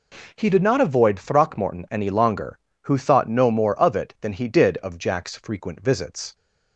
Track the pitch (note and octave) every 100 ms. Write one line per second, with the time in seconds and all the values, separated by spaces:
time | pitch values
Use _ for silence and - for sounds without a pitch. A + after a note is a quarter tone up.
0 | _ - - - A3 F#3+ G3+ C4 A#3 B2+
1 | A2 G2+ - C#3+ D#3 - F#2 F2 F#2 A2
2 | G2 G2+ A#2 F2+ C#2+ - _ _ - C3+
3 | - C3 A2 A#2 B2+ A2 A2 G2+ E3+ G2
4 | D#2 - G#2+ G2+ B2 E3+ A2 E2 F#2+ E2+
5 | G#2+ F2+ - - - G2+ F#2 D#2+ A2 B2+
6 | D2+ - - _ _ _ _